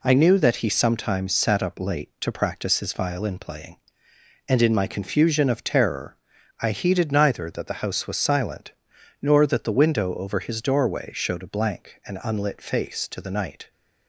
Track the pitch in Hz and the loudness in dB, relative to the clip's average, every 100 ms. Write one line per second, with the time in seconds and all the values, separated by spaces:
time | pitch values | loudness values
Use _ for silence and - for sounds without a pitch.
0 | 131 131 165 190 143 - 151 - 120 113 | 4 6 6 6 4 2 0 2 2 0
1 | - 95 95 - - 101 92 - 95 82 | -2 -2 -2 0 2 0 -2 -4 -4 -4
2 | - _ - - 95 92 98 - 98 - | -8 _ -8 -2 -4 -2 -2 -2 -2 -4
3 | 92 90 104 92 - 78 80 85 _ _ | -4 -2 -4 -6 -10 -12 -14 -20 _ _
4 | _ _ _ _ - 127 117 107 95 - | _ _ _ _ 0 4 4 4 0 -4
5 | 95 147 165 151 135 117 - 139 104 69 | -2 2 4 4 2 0 0 2 2 -2
6 | 69 _ _ _ _ _ 113 104 175 180 | -10 _ _ _ _ _ -4 0 0 2
7 | 156 143 147 120 82 - - - 104 - | 2 4 4 2 -6 -8 -8 -6 -2 -2
8 | - - - 143 101 71 - _ _ _ | -2 0 2 0 -2 -8 -16 _ _ _
9 | - _ 143 147 147 120 - 107 156 120 | -20 _ 2 4 4 2 0 2 4 2
10 | 92 - 95 98 - 113 135 139 120 82 | -2 -4 -4 -4 -4 -6 0 0 0 -2
11 | - - - 87 92 101 110 95 - - | -8 -8 -6 -6 -6 -2 -2 -2 -14 -20
12 | - 95 113 107 101 - - 123 85 - | -12 -8 -4 -2 -4 -6 -4 -4 -4 -8
13 | - - 95 101 87 - - _ _ _ | -8 -8 -6 -4 -4 -8 -20 _ _ _